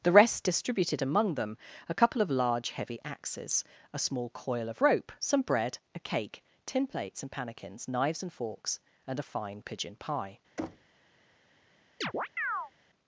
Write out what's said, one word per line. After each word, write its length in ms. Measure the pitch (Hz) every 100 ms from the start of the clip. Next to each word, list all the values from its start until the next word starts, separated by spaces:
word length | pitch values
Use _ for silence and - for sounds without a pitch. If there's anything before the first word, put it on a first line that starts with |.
The 80 | 180
rest 320 | 185 233 -
distributed 580 | 185 - - 233 175 139
among 340 | 131 180 220
them 220 | 131 107 110 - - -
a 60 |
couple 280 | 170 233 254
of 100 | 185
large 400 | 131 123 120 -
heavy 280 | - 110 117
axes, 580 | 147 - - - 107 - - - -
a 60 | 139
small 300 | - 131 120
coil 380 | - - 120 113
of 140 | 113
rope, 320 | 285 156 - -
some 220 | - 277
bread, 360 | 262 123 117 - _
a 60 | -
cake, 420 | - 147 104 - _ _ -
tin 200 | 262 269
plates 360 | 143 101 -
and 80 | 139
pannikins, 580 | - 120 - 95 98 -
knives 340 | 127 139 165
and 100 | 185
forks, 480 | - 117 101 - - _ _ -
and 140 | 131
a 40 |
fine 400 | - 120 104 104
pigeon 340 | - 107 - 110
pie. 420 | - 143 98 98 _ - - - _ _ _ _ _ _ _ _ _ _ _ _ - - - - - 415 - _ _ _